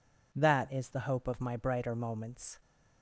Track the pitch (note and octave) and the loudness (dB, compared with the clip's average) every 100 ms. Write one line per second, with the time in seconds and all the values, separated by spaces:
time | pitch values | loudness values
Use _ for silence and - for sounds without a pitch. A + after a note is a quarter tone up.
0 | _ - _ C3+ D3+ C#3 A2+ C3+ B2+ C3+ | _ -20 _ 4 6 6 2 -4 -4 -4
1 | A2+ C3 B2+ B2 B2 A#2+ C3 B2 A#2+ A#2 | -2 -2 -2 -4 -4 -2 0 0 0 -2
2 | A#2 A2 A2+ B2 - - _ _ _ _ | -2 -4 -8 -12 -14 -16 _ _ _ _